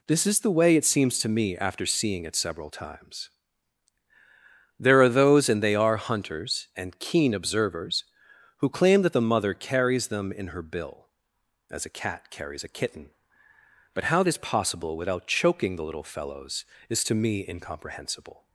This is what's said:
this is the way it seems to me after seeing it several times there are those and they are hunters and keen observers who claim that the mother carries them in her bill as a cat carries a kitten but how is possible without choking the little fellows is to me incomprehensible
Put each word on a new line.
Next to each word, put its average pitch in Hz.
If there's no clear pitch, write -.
this 156
is 208
the 220
way 165
it 151
seems 135
to 113
me 107
after 95
seeing 95
it 78
several 80
times -
there 135
are 127
those 139
and 107
they 104
are 110
hunters 101
and 92
keen 143
observers 92
who 139
claim 190
that 175
the 127
mother 113
carries 127
them 101
in 95
her 87
bill 80
as -
a -
cat -
carries 71
a 82
kitten -
but 95
how 175
is 165
possible 85
without 90
choking 113
the 82
little 78
fellows 71
is -
to 120
me 107
incomprehensible -